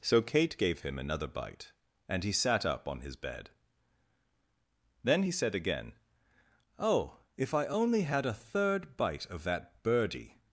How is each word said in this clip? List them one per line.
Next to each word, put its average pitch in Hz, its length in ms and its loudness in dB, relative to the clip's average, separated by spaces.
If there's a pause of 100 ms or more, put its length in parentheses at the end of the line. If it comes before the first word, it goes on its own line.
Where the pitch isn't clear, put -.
so 117 200 4
Kate 160 360 0
gave 87 240 0
him 69 160 -4
another 73 300 -4
bite, 62 440 -10 (380)
and 92 140 -2
he 101 80 0
sat 117 340 2
up 73 220 0
on 67 140 -4
his 65 140 -8
bed. - 360 -10 (1500)
Then 151 200 4
he 190 100 2
said 113 240 0
again: 78 380 -2 (840)
"Oh! 147 400 2 (200)
if 131 160 -2
I 147 140 0
only 226 360 2
had 139 220 0
a 120 80 -2
third 196 640 -2
bite 82 300 -2
of 85 160 -10
that 87 400 -4
birdie!" 110 560 0 (140)